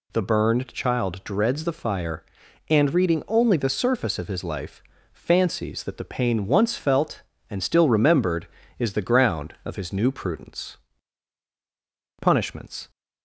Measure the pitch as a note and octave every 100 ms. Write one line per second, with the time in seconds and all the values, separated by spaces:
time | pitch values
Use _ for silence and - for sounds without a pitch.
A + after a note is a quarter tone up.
0 | _ A2+ G#2 G#2+ A2 A#2 C3 - B2+ B2
1 | F#2+ F2+ - G2+ A2 C#3+ E3 - A#2 F#2+
2 | E2+ E2 _ _ - _ _ D3+ C#3+ E3+
3 | F3+ E3 - A3 A#3+ E3 C3 - B3 B3+
4 | A2+ - F2 F#2 F2 D2+ C#2+ - _ _
5 | _ _ - F3+ F3+ - D2+ - - -
6 | G2+ - B2 A2+ G2+ D3+ A3+ - - C3+
7 | D#3 - _ _ _ G2 - E3+ D#3 A2
8 | C3 E3 F#2+ E2+ - - - - A#2 G2+
9 | G2 A#2+ B2 D#2+ D#2 - - G2 F2 G2
10 | A#2+ C3+ - D#2+ - - - - _ _
11 | _ _ _ _ _ _ _ _ _ _
12 | _ _ F#3 C#3 - - - - - _
13 | _ _